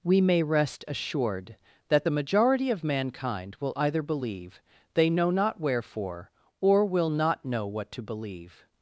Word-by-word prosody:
We 190 +2 +5
may 180 -2 +5
rest 150 -3 0
assured 115 - -3 0.3
that 150 +1 +4
the 170 - +1
majority 230 - +3
of 195 -8 -2
mankind 130 -9 -3
will 140 -2 -3
either 150 +2 0
believe 115 - -6 0.3
they 160 0 +5
know 175 +1 +2
not 200 +3 +1
wherefore, 105 - -4 0.3
or 200 +2 +6
will 175 -5 +1
not 155 +1 0
know 120 -5 -3
what 105 0 -7
to 125 - -9
believe. 100 -6 -10
145 Hz, 155 wpm, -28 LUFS, 110-170 Hz, 0.3 s, or